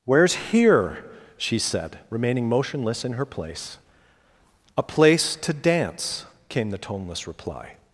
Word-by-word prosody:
"Where's 160 +8 +6
here?" 220 - +3 0.3
she - - -1
said, - - -3
remaining 120 +1 -1
motionless 120 -2 -1
in 125 0 -5
her 140 +4 -3
place. 85 -11 -10 1.0
"A - - +2
place 155 0 +5
to 165 +1 -3
dance," 170 +2 -1 0.2
came 110 -3 -3
the 95 - -6
toneless 95 -4 -8
reply. - - -12
130 Hz, 130 wpm, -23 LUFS, 115-155 Hz, 1.0 s, Where's